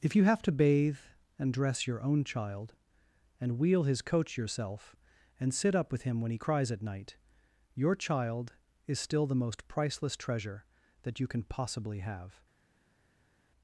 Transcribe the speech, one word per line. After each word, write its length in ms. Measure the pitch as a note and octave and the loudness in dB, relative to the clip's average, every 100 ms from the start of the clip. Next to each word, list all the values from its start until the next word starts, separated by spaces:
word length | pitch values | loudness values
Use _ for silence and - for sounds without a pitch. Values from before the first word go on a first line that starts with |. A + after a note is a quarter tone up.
If 140 | D3+ | 4
you 80 | G#3+ | 6
have 180 | G3 A3 | 6 6
to 80 | - | 2
bathe 460 | C#3+ D3 C#3+ D3+ C#3+ - - _ - | 4 6 6 4 0 -12 -20 _ -2
and 160 | C3+ | -2
dress 320 | B2 C#3 B2+ | 2 0 0
your 160 | - A2+ | -4 -2
own 220 | C3 D3 | 2 2
child, 500 | C3+ A#2+ G#2 G2+ A2 - _ _ _ _ _ _ | 2 -4 -4 -6 -10 -16 _ _ _ _ _ _
and 200 | B2 A#2+ | -4 2
wheel 240 | E3 F#3 | 4 4
his 180 | C#3 B2+ | 4 0
coach 340 | - E3+ D#3 | 2 0 2
yourself, 600 | - A2 - G#2 G#2+ - - _ _ _ _ | -4 -4 -4 -6 -8 -14 -20 _ _ _ _
and 140 | C3 | -2
sit 220 | - G3+ | 2 2
up 160 | F#3 D#3 | 2 0
with 100 | C3 | -2
him 200 | C3 A#2 | -2 0
when 100 | A#2 | -2
he 80 | A#2 | -2
cries 340 | - D3+ B2+ | 0 0 0
at 100 | G#2+ | -2
night, 360 | G#2+ G2 G2+ - _ _ _ _ _ | -6 -8 -12 -20 _ _ _ _ _
your 220 | - D3 F#3+ | -2 0 0
child 580 | - C#3+ A#2+ A#2 A#2+ _ _ _ - | 0 0 0 -4 -8 _ _ _ -6
is 100 | C3+ | -6
still 280 | - D3+ D3 | -2 0 2
the 100 | C3 | 0
most 320 | A#2+ A2 - | 0 -6 -6
priceless 480 | - D3 - C#3+ - | -4 -2 -2 -6 -6
treasure 480 | - A#2 G2+ G2+ _ _ _ _ | -4 -4 -4 -12 _ _ _ _
that 180 | C3 A#2 | -10 -4
you 80 | B2+ | -2
can 160 | A#2+ | -2
possibly 560 | - - B2+ - G#2+ G#2 | -4 -6 -4 -4 -6 -6
have. 400 | G2 F#2+ F2+ - _ _ _ _ _ _ _ _ _ _ _ _ | -6 -8 -12 -18 _ _ _ _ _ _ _ _ _ _ _ _